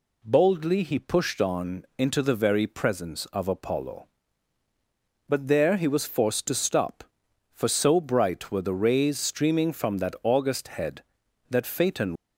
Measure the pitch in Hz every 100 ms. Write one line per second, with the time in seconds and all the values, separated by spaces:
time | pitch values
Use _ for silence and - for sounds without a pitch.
0 | _ _ 113 135 190 180 160 190 151 151
1 | - 180 - - 95 90 90 92 - -
2 | - - 135 113 107 104 107 - 120 95
3 | 82 76 - 101 92 92 - 78 65 50
4 | - _ _ _ _ _ _ _ _ _
5 | _ _ - 143 135 147 156 202 160 147
6 | - - 110 - - 131 - 160 101 _
7 | - _ _ _ _ _ 117 - 143 175
8 | 147 123 101 85 - 98 92 92 110 131
9 | 143 139 - - 151 160 160 151 113 98
10 | 92 - 113 131 135 127 - - 80 -
11 | _ _ _ _ _ 123 - - 180 -
12 | 98 82 _